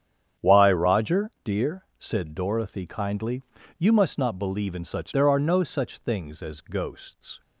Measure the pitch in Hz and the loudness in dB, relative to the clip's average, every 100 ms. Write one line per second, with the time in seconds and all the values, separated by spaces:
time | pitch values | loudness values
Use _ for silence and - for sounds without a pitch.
0 | _ _ _ _ 92 101 101 90 90 101 | _ _ _ _ 6 8 8 6 4 2
1 | 113 185 214 _ - 101 135 185 _ _ | 2 -2 -2 _ -4 -2 -2 -4 _ _
2 | - 107 80 76 92 113 110 101 90 - | -6 -4 -4 -4 -2 -2 -4 -8 -8 -6
3 | 101 104 113 127 _ _ - _ 180 220 | -4 -4 -4 -6 _ _ -20 _ 2 4
4 | 185 - 123 92 98 98 101 87 85 - | 2 0 -4 -2 -4 -2 -4 -6 -6 -6
5 | - 135 143 139 147 185 175 - 123 - | -2 2 2 2 0 0 -2 -4 -6 -6
6 | - 104 80 76 82 73 - 95 80 65 | -4 -4 -4 -10 -10 -10 -6 -4 -4 -8
7 | - _ - - _ _ | -18 _ -18 -18 _ _